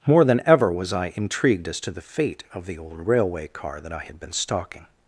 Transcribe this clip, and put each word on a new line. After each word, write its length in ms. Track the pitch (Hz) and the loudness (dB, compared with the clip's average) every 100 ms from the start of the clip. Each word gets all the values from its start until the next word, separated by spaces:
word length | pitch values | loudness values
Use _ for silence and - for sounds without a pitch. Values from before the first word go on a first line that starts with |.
| - | 6
More 180 | 160 | 6
than 160 | 135 123 - | 6 4 6
ever 240 | 156 107 | 6 6
was 200 | 87 90 | 0 -4
I 220 | 95 90 | -4 -4
intrigued 520 | - 104 - 139 95 80 | -4 -6 0 2 2 -2
as 120 | 78 | -8
to 100 | - | -8
the 100 | 87 | -10
fate 420 | - - 139 76 - | -10 -4 -4 -4 -14
of 120 | 95 | -14
the 140 | 90 80 | -12 -12
old 260 | 80 82 | -12 -8
railway 420 | 87 123 95 87 76 | 2 2 2 -2 -10
car 320 | - 76 73 | -10 -10 -10
that 140 | 80 | -10
I 100 | 80 | -10
had 160 | - 82 | -12 -16
been 160 | 73 | -10
stalking. 520 | - - 98 92 - - _ | -8 -4 -4 -6 -16 -20 _